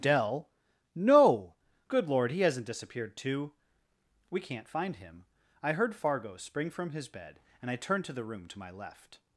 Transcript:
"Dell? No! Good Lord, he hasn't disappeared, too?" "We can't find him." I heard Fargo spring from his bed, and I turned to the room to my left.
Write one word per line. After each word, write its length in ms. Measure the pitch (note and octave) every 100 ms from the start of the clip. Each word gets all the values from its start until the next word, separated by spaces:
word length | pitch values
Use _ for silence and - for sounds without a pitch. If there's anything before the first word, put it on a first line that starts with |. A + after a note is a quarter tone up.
"Dell? 480 | C3 C#3+ G#2+ C#3 - _ _ _ _
No! 600 | E3 G#3 D4 B3+ A#2 F2+ _ _ _ _
Good 180 | C4 E3
Lord, 240 | C3+ A#2+
he 80 | E3+
hasn't 240 | F3+ B2+ A2+
disappeared, 520 | A2+ G#2 A#2+ A2 -
too?" 360 | C3+ C#3 D3 _ _ _ _ _ _ _ _
"We 100 | F3
can't 280 | - B2 -
find 280 | D#3 F#3+ A2+
him." 300 | F2+ E2+ - _ _ _
I 120 | D3
heard 200 | D#3 A3+
Fargo 440 | G#3 D3+ C3+ G#2+ F#2
spring 320 | - C#3+ D#3+
from 220 | E3 F3
his 180 | D3+ C3
bed, 320 | F#2+ D#2+ D2 _ _
and 80 | B2
I 60 | B2
turned 300 | - G3 F3
to 80 |
the 100 | B2+
room 240 | A2 A2 E2+
to 100 | G2+
my 120 | F#2
left. 480 | F#2 G2 - - - _